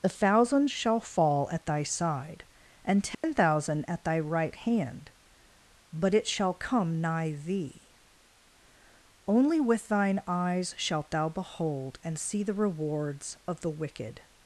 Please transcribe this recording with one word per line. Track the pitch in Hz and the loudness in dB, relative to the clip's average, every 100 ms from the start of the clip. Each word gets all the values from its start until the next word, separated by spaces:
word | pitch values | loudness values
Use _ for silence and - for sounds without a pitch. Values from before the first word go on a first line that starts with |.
A | 185 | 0
thousand | - 202 214 240 277 285 | 2 4 6 6 4 2
shall | - 233 226 | 0 0 0
fall | - - 156 143 139 | 0 2 4 4 0
at | 165 - | -4 -2
thy | 151 | -2
side, | 147 - 170 147 151 165 - - - - | -2 -2 -2 -2 -8 -14 -18 -20 -20 -8
and | - 202 | 2 2
ten | - - 330 | 2 -4 -2
thousand | 294 165 151 147 151 - | 2 4 4 0 -4 -2
at | 170 | -4
thy | 160 160 | -2 -2
right | 151 165 156 | 0 -2 -2
hand; | - 233 233 127 - - - _ _ - _ _ - _ | -4 -2 0 -2 -8 -16 -20 _ _ -20 _ _ -20 _
but | 160 185 | -2 2
it | 208 | 2
shall | - - 185 | 2 0 0
come | 175 - 247 170 165 | 0 0 0 2 0
nigh | 165 165 160 | 0 -2 -2
thee. | 143 156 196 147 - - _ _ _ _ _ _ _ _ _ - - _ _ - | -4 -4 -4 -4 -10 -20 _ _ _ _ _ _ _ _ _ -20 -20 _ _ 2
Only | 220 285 330 | 4 6 4
with | 240 226 - | 2 2 2
thine | 208 196 190 - | 2 2 0 -2
eyes | 180 180 180 180 - | -2 0 0 -2 -6
shalt | - 156 - | -2 -2 -2
thou | 156 156 | -2 -2
behold | 160 - - 165 139 135 - | -4 -10 -4 -4 -2 -6 -8
and | 165 156 | -8 -6
see | - 208 | -4 -2
the | 208 | -2
rewards | 202 208 156 151 147 147 143 - - - | 0 0 0 -2 -2 -4 -6 -12 -10 -8
of | 165 | -4
the | 170 | -4
wicked. | 151 151 - 113 - - _ | -4 -8 -6 -12 -12 -20 _